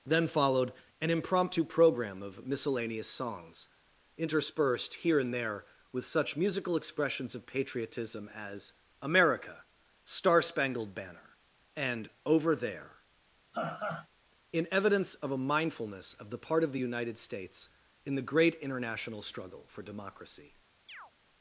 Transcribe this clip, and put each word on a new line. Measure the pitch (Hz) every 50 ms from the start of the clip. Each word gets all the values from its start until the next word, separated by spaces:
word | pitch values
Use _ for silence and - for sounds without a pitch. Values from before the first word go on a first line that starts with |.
| _
Then | 131 156 165 170
followed | 156 - 156 139 139 131 131 127 117 - - - _ _ _
an | 156 160
impromptu | 165 165 - - 185 180 180 - - 170 156
program | - - 165 165 165 139 120 117 104 95 95
of | 98 101 92 104 -
miscellaneous | 127 139 135 - 151 135 120 117 113 113 110 104
songs, | - - - 131 117 104 90 85 82 - - - - _ _ _ _ _ _ _ _ _
interspersed | - 165 156 156 156 143 - - 160 147 135 123 110 - - -
here | - - 170 160 143
and | 127 123 120
there | 123 120 110 104 98 - - - _ _ _
with | - 127 123
such | - - 160 147 - -
musical | 147 175 208 170 190 185 180 170
expressions | 156 - - - - 143 131 - - 135 113 -
of | 117 -
patriotism | - - 135 131 - - 123 113 110 - 127 117 107 - 107 104 107 -
as | 110 107 101 101 101 - - - _ _ _ _ _
"America," | 135 139 165 185 180 151 123 104 - - 85 - - _ _ _ _ _ _ _ _
"Star | - - - - 190 170 170
Spangled | 147 - - 160 139 131 123 120 110 101 92
Banner," | 110 98 92 85 - - - - _ _ _ _ _ _ _ _
and | 156 139 127 120 113 107 - _ _ _
"Over | 143 160 160 143 165 156
There," | 113 123 110 92 78 76 - - - _ _ _ _ _ _ _ _ _ _ - - 160 175 - - 214 196 165 - - _ _ _ _ _ _ _ _ _
in | - 165 170 -
evidence | 190 196 196 214 196 196 180 - -
of | - - 135
a | 139 131
mindfulness | 131 135 143 151 165 160 - - 117 107 101 95 90 - -
of | - 117 107
the | 120 113
part | - - 160 165 165
of | 147
the | 131 131
United | 123 120 120 120 120 117 113 -
States | - - 120 101 92 90 - - - - _ _ _ _ _ _ _
in | 139 139
the | 135
great | 127 110 131 160 165 170 165
international | - 143 135 135 127 123 117 110 107 - 120 110 104
struggle | 104 - - 113 95 92 87 - -
for | - - - 98
democracy. | 107 101 104 101 98 - - 87 - - - - 143 _ _ _ _ _ _ _ - - - - - _ _ _ _ _ _